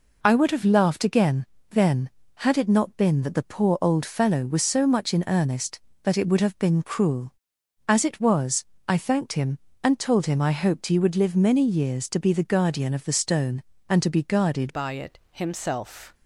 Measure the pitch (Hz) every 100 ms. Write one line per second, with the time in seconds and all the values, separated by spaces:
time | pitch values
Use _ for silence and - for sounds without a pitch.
0 | _ _ 208 240 311 294 202 208 185 -
1 | 208 240 175 135 135 - _ 220 185 131
2 | 131 - - - 254 277 202 208 - -
3 | 196 147 135 - - - 208 175 170 160
4 | 147 - 226 151 127 156 - 262 277 247
5 | - 175 - 185 143 127 - - - _
6 | - 185 196 185 202 - 180 165 - -
7 | 185 127 123 _ _ _ _ _ - 214
8 | 311 - 226 180 131 - - - - 180
9 | - 269 247 151 135 139 - _ 262 269
10 | - 226 156 143 147 147 190 165 - 175
11 | 185 175 196 180 196 254 269 170 135 127
12 | - 175 190 180 170 190 180 143 135 139
13 | - 147 - 165 131 127 - - _ 185
14 | 170 160 151 202 185 135 131 147 139 135
15 | 139 - _ - 170 175 - 127 104 -
16 | - _